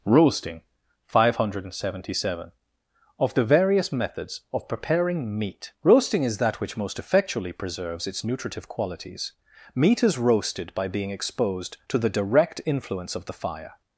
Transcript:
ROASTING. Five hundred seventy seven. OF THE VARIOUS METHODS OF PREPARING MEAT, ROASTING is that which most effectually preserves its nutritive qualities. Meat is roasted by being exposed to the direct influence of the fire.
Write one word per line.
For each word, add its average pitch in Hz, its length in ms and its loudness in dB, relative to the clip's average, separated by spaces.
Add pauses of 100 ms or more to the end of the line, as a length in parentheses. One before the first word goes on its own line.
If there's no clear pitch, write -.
ROASTING. 104 580 4 (440)
Five 113 300 4
hundred 98 360 -2
seventy 92 440 -6
seven. 87 360 -4 (680)
OF 127 160 0
THE 123 100 4
VARIOUS 185 460 4
METHODS 107 500 -6 (100)
OF - 160 -4
PREPARING 156 720 -2
MEAT, - 360 -6 (100)
ROASTING 208 400 6
is 113 160 -2
that 107 200 0
which - 160 -6
most 101 220 -4
effectually 117 540 0
preserves 87 560 -6
its 95 160 -8
nutritive 110 440 -6
qualities. - 680 -8 (420)
Meat 180 280 4
is 185 140 2
roasted 110 560 0
by 95 140 -2
being 98 240 -4
exposed 95 680 -4 (120)
to 123 100 0
the 113 100 0
direct 107 560 2
influence 98 520 -4
of 87 80 -8
the - 80 -10
fire. 80 420 -8 (240)